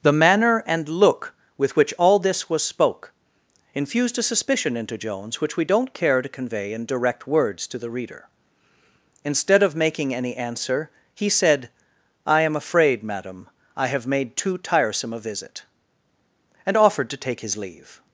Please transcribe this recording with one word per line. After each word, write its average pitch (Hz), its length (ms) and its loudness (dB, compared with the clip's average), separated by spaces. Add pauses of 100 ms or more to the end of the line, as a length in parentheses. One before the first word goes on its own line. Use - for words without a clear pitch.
The 151 80 6
manner 208 540 4
and 160 240 -4
look 175 440 2 (260)
with 139 160 0
which 143 220 4
all 185 200 6
this 190 320 -2
was 156 140 -2
spoke - 500 0 (600)
infused 233 440 -2
a 233 60 -2
suspicion 220 520 -2
into 113 220 -6
Jones 104 420 -8
which - 180 -2
we 165 80 0
don't 220 280 0
care 135 300 2
to 139 60 -10
convey 110 440 -6
in 113 120 -6
direct 123 420 -2
words 131 400 0
to - 100 -10
the 117 140 -8
reader. 120 340 -10 (1000)
Instead 196 380 2
of 175 140 2
making 156 380 -2
any 123 220 -4
answer, 127 540 -4 (240)
he 208 160 -4
said, 147 400 2 (560)
"I 156 160 4
am 156 140 0
afraid, 143 480 2
madam, 95 460 -10 (280)
I 135 100 0
have 123 200 -4
made 135 280 -2
too 185 220 -4
tiresome 127 560 0
a 117 60 -10
visit;" 104 460 -10 (1000)
and 202 100 -2
offered 196 360 4
to 139 60 -10
take 127 240 -6
his 107 180 -8
leave. 85 420 -12 (140)